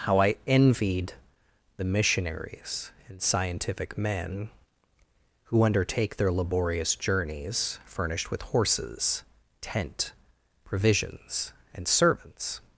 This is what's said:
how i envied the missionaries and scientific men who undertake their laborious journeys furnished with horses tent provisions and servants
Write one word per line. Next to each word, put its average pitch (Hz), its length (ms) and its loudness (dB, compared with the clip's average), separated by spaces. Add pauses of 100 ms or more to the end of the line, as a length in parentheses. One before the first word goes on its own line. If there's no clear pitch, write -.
how 95 140 4
i 101 180 4 (100)
envied 113 640 4 (640)
the 95 60 -4
missionaries - 1080 -2 (160)
and 95 140 -14
scientific 92 800 -2
men 98 500 -4 (920)
who 113 180 4
undertake 107 560 2
their 98 140 2
laborious 87 640 0
journeys 87 880 -4
furnished 82 460 -4
with - 120 -4
horses - 840 -2 (360)
tent - 520 -6 (500)
provisions - 920 0 (220)
and 90 140 -6
servants - 720 0 (160)